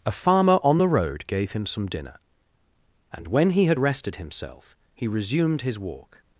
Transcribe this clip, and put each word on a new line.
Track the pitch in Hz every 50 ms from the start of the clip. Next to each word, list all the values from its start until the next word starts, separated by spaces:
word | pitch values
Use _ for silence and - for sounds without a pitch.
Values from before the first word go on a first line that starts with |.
| _
A | 107
farmer | 104 - - 180 185 190 190 185 185 - -
on | 143 151
the | 170 185
road | 185 160 113 85 73 69 76 -
gave | - 101 98 101 104
him | - 107 104
some | - - 107 101
dinner; | 92 87 80 71 64 - - _ _ _ _ _ _ _ _ _ _ _ _ _ _ _ _ _ _
and | - - 82
when | 82 101 135 170 190
he | 175 196 190
had | 165 165 131
rested | 131 139 139 - - 104 -
himself, | - 87 78 - - - 65 64 64 - - - _ _ _ _
he | - 123 110
resumed | 104 110 101 98 131 165 165 160 160 143
his | 123 131 113 104
walk. | 98 90 69 65 - _ - - _ _ _